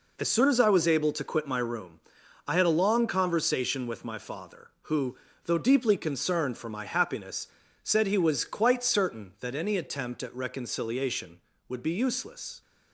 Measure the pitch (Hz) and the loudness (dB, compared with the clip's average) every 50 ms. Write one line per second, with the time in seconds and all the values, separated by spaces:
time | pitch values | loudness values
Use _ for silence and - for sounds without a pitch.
0 | _ _ _ - - - - 220 262 285 254 220 233 214 196 180 139 170 160 156 | _ _ _ -6 -4 0 4 4 4 4 6 6 6 6 6 6 6 4 4 4
1 | 147 151 143 - - - - 156 - 143 131 123 120 117 120 110 95 87 82 - | 4 2 0 -2 -8 -2 -2 -2 -2 0 -2 -2 -2 -2 -4 -6 -8 -12 -18 -20
2 | _ _ _ _ - - - - _ - 151 175 180 175 156 160 185 208 226 240 | _ _ _ _ -20 -20 -20 -14 _ -2 2 4 4 4 4 4 4 4 4 2
3 | 233 214 - 190 185 180 170 165 - - 151 131 127 - - 135 127 117 113 113 | 2 2 2 0 0 2 0 0 0 0 0 0 -2 -2 -4 -4 -4 -6 -6 -8
4 | - 117 110 104 - - 110 95 92 87 - 87 - - _ _ _ - 156 151 | -8 -8 -8 -8 -8 -10 -10 -10 -10 -16 -18 -20 -20 -20 _ _ _ -2 0 0
5 | 135 127 123 - _ _ _ _ _ - 170 165 135 254 277 262 262 226 202 - | 0 -2 -6 -10 _ _ _ _ _ -2 -2 0 4 4 4 4 6 2 2 2
6 | - 160 139 123 - - 180 170 156 131 120 - - 113 107 107 107 104 - 175 | 2 -4 -4 -2 -2 -2 0 0 0 -2 -4 -6 -8 -10 -8 -8 -8 -4 0 0
7 | 175 - 135 110 95 95 - - - - _ _ _ _ _ _ _ - - 214 | 0 0 -2 -8 -6 -10 -10 -10 -12 -12 _ _ _ _ _ _ _ 0 2 2
8 | 220 196 202 202 170 160 143 131 - - - - 214 240 262 247 - - - 214 | 2 2 2 4 4 2 2 0 -4 -8 -2 2 4 4 4 2 0 0 0 2
9 | 190 170 - 113 101 92 - _ - 123 123 147 175 208 214 185 151 - - 139 | 0 0 -2 -8 -14 -14 -14 _ -8 -6 -6 -4 -4 -2 -2 -4 -4 -6 -6 -6
10 | 127 123 120 - 127 117 113 123 127 123 - 135 123 113 - - 120 113 120 127 | -6 -6 -6 -8 -8 -10 -6 -6 -6 -6 -4 -6 -6 -6 -4 -4 -4 -2 -2 -2
11 | 139 127 - - 95 85 85 - _ _ _ _ _ _ 127 120 113 156 170 196 | -2 -2 -2 -4 -8 -12 -18 -20 _ _ _ _ _ _ -10 -6 -4 -4 -2 0
12 | 247 262 - - - 90 76 - - - - - _ _ _ _ _ _ | 0 -2 -2 -4 -8 -10 -14 -14 -14 -14 -14 -16 _ _ _ _ _ _